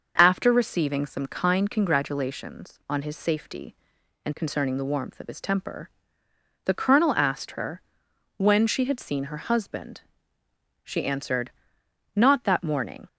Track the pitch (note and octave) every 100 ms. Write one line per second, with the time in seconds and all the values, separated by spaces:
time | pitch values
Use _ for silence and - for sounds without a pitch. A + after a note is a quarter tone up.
0 | _ - F3 F#3 A#3+ A#3+ A3+ - D3 C#3+
1 | C#3+ - C#3 - F3+ F#3 G3+ A3 F#3+ C#3+
2 | C#3+ C#3+ C3+ - E2 - F3+ - - C#3+
3 | D3 D3+ - D#3 - C#2+ - _ _ _
4 | _ _ - D3+ D3+ D3 C3+ C3 C3+ C#3+
5 | B2+ - - C#3 - G3 - - E3+ _
6 | _ _ _ _ _ _ - F#3 - C#4
7 | A3+ E3+ C#3+ C3+ - - A2+ F3 _ _
8 | _ _ _ _ F#3+ G#3 A3 - B3+ C4
9 | - C#3 C#3 D3+ - A#3 G3 G2+ - F2
10 | _ _ _ _ _ _ _ _ - F3
11 | C#3 C#3 - B2+ B2 _ _ _ _ _
12 | _ G3+ B3 C#4+ - F#3 D#3 D3 G2+ G#1+
13 | -